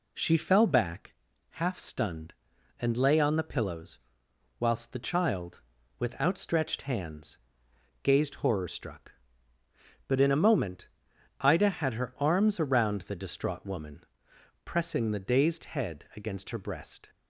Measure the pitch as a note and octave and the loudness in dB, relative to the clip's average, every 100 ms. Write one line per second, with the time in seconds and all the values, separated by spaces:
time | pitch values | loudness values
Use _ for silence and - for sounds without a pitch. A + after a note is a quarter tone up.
0 | _ - - D#3+ - F#3+ A3 C3 F2+ E2+ | _ -8 0 0 4 4 6 4 2 -6
1 | - _ _ _ _ - F3 - - - | -14 _ _ _ _ -4 -4 -4 -6 -2
2 | G#2 D#2+ D#2+ _ _ _ _ _ A#2+ A#2 | -2 -2 -10 _ _ _ _ _ -2 2
3 | C3+ D#3 D3 D#3 D#3+ C#3 G2+ E2+ E2 - | 4 4 4 0 0 0 0 -2 -8 -16
4 | _ _ _ _ _ _ A#2 A#2 - B2+ | _ _ _ _ _ _ 0 0 -4 -8
5 | - F3 E3+ F#2+ F2 - _ _ _ _ | -2 0 0 0 -4 -12 _ _ _ _
6 | B2 - D3 - - E3 D#3 - - A#2 | -4 0 -2 0 0 0 0 -6 -2 -2
7 | E2 D2+ - - _ _ _ _ _ _ | -2 -8 -14 -18 _ _ _ _ _ _
8 | - C#3 D3+ - C3+ G#2 F2+ - - D2+ | 2 4 2 0 0 2 -2 -6 -10 -14
9 | - _ _ _ _ _ _ _ - _ | -20 _ _ _ _ _ _ _ -20 _
10 | - C3 C#3 C#3+ G3+ G3+ G2 F2+ - _ | -2 2 4 4 4 4 2 -6 -16 _
11 | _ _ _ _ C3+ E3+ G3+ E3+ C#3+ A2+ | _ _ _ _ 2 4 2 0 -4 -2
12 | B2+ - D3 F3+ G#3+ G3 C#3+ C3 A2 G#2 | -6 -2 0 4 2 2 2 2 2 -2
13 | - F#2 F#2+ - G#2 F2 G2 F2+ D2+ D2 | -4 -6 -6 -4 -4 -4 -6 -6 -8 -14
14 | _ _ _ - _ _ - F3 - C3+ | _ _ _ -20 _ _ -4 -2 0 0
15 | A2+ G#2 F#2+ B2+ D3+ E3 - D3 G2+ D2+ | 0 -2 2 2 2 0 -6 -4 -4 -6
16 | - - G#2 G2 - A2+ G2 D#2 - - | -14 -10 -6 -6 -6 -6 -6 -6 -8 -12
17 | - _ | -14 _